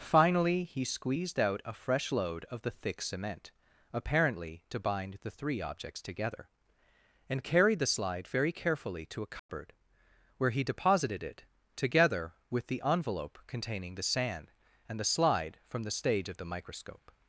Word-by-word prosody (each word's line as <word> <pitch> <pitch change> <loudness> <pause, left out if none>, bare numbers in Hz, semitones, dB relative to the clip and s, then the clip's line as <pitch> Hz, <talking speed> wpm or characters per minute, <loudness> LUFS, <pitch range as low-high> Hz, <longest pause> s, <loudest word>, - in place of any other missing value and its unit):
Finally 175 +2 +6
he 150 -6 -4
squeezed 135 +7 -2
out 100 0 +3
a 115 - -7
fresh 130 +5 -1
load 85 - -1
of - - -10
the - - -2
thick - - -6
cement, 100 +1 -5 0.4
apparently 95 - +1
to - - -4
bind 95 -1 -3
the 110 - -6
three 140 +3 -3
objects 75 -5 -7
together, - - -5 0.8
and 130 -1 -2
carried 185 +6 +6
the 140 - +1
slide 90 -6 +1
very 145 +6 +2
carefully 130 - -2
to - - -8
a - - -7
cupboard, - - -11 0.6
where 130 -2 +3
he 135 +2 +1
deposited 160 - +3
it, - - -10 0.3
together 135 - +4 0.2
with 120 -1 -2
the 130 -2 -3
envelope 150 -2 0
containing 105 -6 -6
the 95 - -8
sand 125 +4 0 0.4
and 110 - -7
the 105 -1 +3
slide 105 - +3
from 125 - -5
the 105 -1 -5
stage 95 -4 +1
of 90 - -10
the 95 - -8
microscope. 90 +1 -10
125 Hz, 165 wpm, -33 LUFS, 95-150 Hz, 0.8 s, Finally